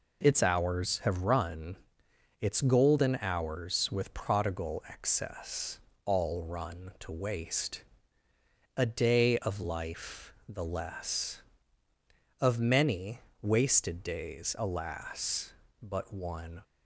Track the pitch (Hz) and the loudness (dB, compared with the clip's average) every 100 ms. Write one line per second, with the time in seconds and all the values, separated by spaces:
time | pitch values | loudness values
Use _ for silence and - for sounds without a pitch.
0 | _ _ 147 - 92 87 90 90 92 - | _ _ 4 6 4 6 2 0 0 2
1 | 113 92 92 127 85 82 78 101 _ _ | 2 2 2 2 2 -4 -8 -10 _ _
2 | _ _ _ _ 107 - 135 123 139 147 | _ _ _ _ -2 2 4 6 6 6
3 | 135 131 101 87 80 80 87 - - 98 | 4 2 0 -2 -2 -6 -4 -4 -2 -2
4 | 92 - - 104 101 92 80 80 - - | -4 -6 0 2 2 -2 -4 -6 -8 -8
5 | - - - - - - - - - _ | -4 -2 -4 -10 -10 -8 -8 -12 -18 _
6 | - 95 80 85 82 85 82 87 92 - | 0 0 2 -2 -4 -6 -6 -8 -14 -12
7 | - 82 101 92 82 - - - - - | -10 -6 -4 -4 -4 -6 -6 -10 -16 -20
8 | _ _ _ _ _ _ _ - 120 110 | _ _ _ _ _ _ _ -2 -2 2
9 | 117 120 120 120 107 101 82 82 82 82 | 4 6 6 4 0 -4 -4 -4 -4 -6
10 | - - - - - 98 85 85 85 - | -12 -14 -18 -20 -12 -6 -4 -4 -6 -8
11 | - - - - - _ _ _ _ _ | -6 -6 -6 -10 -18 _ _ _ _ _
12 | _ _ _ _ 131 117 117 131 151 90 | _ _ _ _ 2 4 4 4 4 0
13 | 95 120 - _ 104 110 135 - - 85 | -6 -12 -18 _ 2 4 4 2 0 -6
14 | 87 85 80 71 - - 104 87 82 76 | -6 -6 -6 -8 -8 -4 -2 -2 -4 -8
15 | - - - - - - _ _ 107 95 | -10 -8 -6 -6 -8 -16 _ _ -6 -6
16 | - 101 87 82 82 85 - _ | -4 -6 -6 -6 -8 -12 -16 _